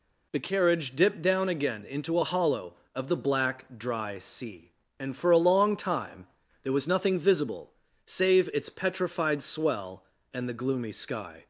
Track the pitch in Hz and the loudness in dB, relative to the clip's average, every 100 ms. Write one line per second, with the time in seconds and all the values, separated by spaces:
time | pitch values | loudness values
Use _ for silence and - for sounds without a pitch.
0 | _ _ _ 143 - 196 175 170 131 131 | _ _ _ -6 -2 2 4 2 -2 2
1 | 202 165 170 190 190 165 139 107 101 139 | 2 4 0 2 0 0 -2 -4 -6 -6
2 | 147 170 151 180 170 117 90 - _ 131 | -2 0 0 0 2 0 -6 -16 _ -10
3 | 135 160 135 135 131 131 - 117 123 113 | -4 -2 0 0 0 -2 -14 -8 -4 -4
4 | 107 98 - - 120 90 82 _ _ _ | -4 -6 -6 -6 -8 -12 -20 _ _ _
5 | 135 127 175 170 170 190 208 208 196 151 | -8 0 4 6 6 4 4 0 -2 -2
6 | 92 90 90 _ _ _ 135 139 139 185 | -4 -14 -20 _ _ _ -2 0 2 2
7 | 196 180 160 165 135 92 73 _ _ _ | 2 2 4 2 0 -6 -12 _ _ _
8 | - - 185 185 160 147 - - 185 180 | -6 0 4 4 4 -2 -4 -4 -4 0
9 | 180 - 156 147 - - 156 113 92 95 | -2 0 0 0 -2 0 0 0 -6 -12
10 | _ _ _ 127 123 117 127 131 113 98 | _ _ _ -6 -6 -2 -2 0 -2 -4
11 | - 117 90 80 | -4 -6 -6 -14